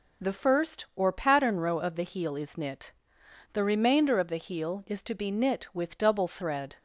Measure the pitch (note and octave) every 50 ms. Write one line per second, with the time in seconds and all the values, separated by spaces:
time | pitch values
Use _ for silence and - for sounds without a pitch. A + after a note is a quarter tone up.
0 | _ _ _ _ F#3 F#3+ G3 - - C4+ C4 C#4+ D#4+ - - - - _ _ -
1 | F#3+ F#3+ F#3 - - C4+ C#4 C#4+ C#4 A#3+ G#3 F3 E3 E3+ E3+ D#3 - F3+ E3 E3+
2 | F3+ - - F#3+ E3+ D#3 C#3+ C#3+ D3+ - - E3+ D3+ C#3 C3+ _ - - _ _
3 | _ _ _ _ _ - - - - _ - G#3+ G3+ G3+ G#3+ G#3+ A3 A#3+ C4+ D4+
4 | D#4 C#4 B3 G3 F3 E3+ E3 E3 - - F#3 D#3+ D#3 D#3+ F#3 G3+ G3 - G#3 G3
5 | - - A3+ F#3 G#3 G3 G3 G#3+ B3 C4+ A#3+ - - - _ F3 F3 E3+ - -
6 | G#3+ G#3+ G#3+ G3+ F#3 E3+ - - F#3 E3 D3 C#3 C#3 C#3 - _